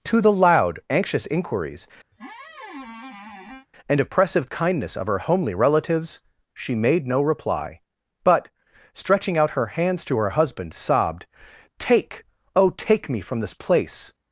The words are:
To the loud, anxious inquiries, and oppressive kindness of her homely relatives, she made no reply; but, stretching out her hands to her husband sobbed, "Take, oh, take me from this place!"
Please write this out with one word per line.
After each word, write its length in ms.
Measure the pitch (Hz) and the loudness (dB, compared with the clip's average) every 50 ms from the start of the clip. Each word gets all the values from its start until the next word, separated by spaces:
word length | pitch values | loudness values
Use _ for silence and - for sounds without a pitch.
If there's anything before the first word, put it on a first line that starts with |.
| _ | _
To 140 | - - 226 | 2 2 4
the 120 | 202 214 | 6 4
loud, 480 | 208 185 185 175 170 139 98 87 82 - _ _ | 6 6 6 6 6 6 4 2 0 -6 _ _
anxious 380 | 131 165 196 - - - - | 0 0 0 0 -2 -4 -2
inquiries, 600 | - 147 170 175 - 120 98 80 69 73 - - _ - - - _ _ _ 214 - 427 480 571 640 640 605 453 403 339 269 262 226 226 226 254 269 226 202 202 220 208 196 185 214 262 262 _ _ _ - _ - | -2 -2 -2 -2 -2 -4 -4 -4 -6 -8 -12 -16 _ -20 -20 -20 _ _ _ -18 -18 -18 -18 -20 -20 -18 -18 -16 -14 -14 -14 -14 -16 -16 -16 -16 -18 -18 -18 -20 -20 -20 -18 -18 -18 -20 -20 _ _ _ -20 _ -2
and 100 | 147 143 | 0 0
oppressive 520 | 123 - - - 190 175 - 180 131 - | 0 0 2 2 2 2 2 -2 -2 -2
kindness 440 | - - 165 175 190 151 95 80 - | -6 -4 -2 -2 0 -2 -4 -6 -6
of 120 | - 95 | -6 -2
her 100 | 101 101 | -2 -2
homely 380 | 95 - - 170 196 165 113 87 | -2 0 0 0 0 0 -2 0
relatives, 680 | 90 117 139 151 156 - - 165 160 165 - - - _ _ _ _ _ _ | 2 2 4 2 2 0 0 -2 -2 -2 -6 -14 -16 _ _ _ _ _ _
she 220 | _ - - - 123 | _ -12 -6 -4 -2
made 320 | 110 107 123 156 180 139 | 0 2 2 2 2 0
no 160 | 123 123 135 | -2 -2 0
reply; 580 | 143 151 151 - - 107 90 76 71 65 80 _ _ _ _ _ _ _ _ _ | 0 0 -2 -2 -2 -4 -4 -2 -4 -8 -12 _ _ _ _ _ _ _ _ _
but, 260 | _ 185 170 - - - _ _ _ _ _ _ _ _ | _ 4 4 4 2 -6 _ _ _ _ _ _ _ _
stretching 460 | _ - - - 190 196 - 202 175 156 | _ -10 2 2 2 2 2 0 2 2
out 120 | 151 147 - | 2 2 2
her 80 | 139 120 104 | -2 -2 -2
hands 320 | - 160 170 185 185 175 - | -2 -2 0 0 -2 -4 -2
to 140 | - 139 110 | -2 0 0
her 100 | 107 98 | 0 0
husband 460 | 92 147 160 139 - - 90 82 - | 2 2 0 0 0 -8 -10 -8 -8
sobbed, 500 | - - - 143 127 101 82 80 87 - _ _ _ - - - - _ _ _ _ | -6 0 2 2 2 2 0 -2 -8 -14 _ _ _ -20 -20 -20 -20 _ _ _ _
"Take, 460 | - - 247 220 - _ - - - _ _ _ _ _ _ | 2 2 2 2 2 _ -18 -20 -20 _ _ _ _ _ _
oh, 140 | 185 196 185 | 2 2 2
take 400 | 180 - - - 214 214 - - | 0 -4 0 0 0 0 2 -4
me 120 | 127 104 | -4 -6
from 200 | - - 123 113 | -4 -6 -6 -4
this 140 | 107 - - | -4 -6 -8
place!" 580 | _ - - 180 156 90 - - - - - _ _ _ _ | _ 0 2 2 2 2 -2 -8 -10 -10 -12 _ _ _ _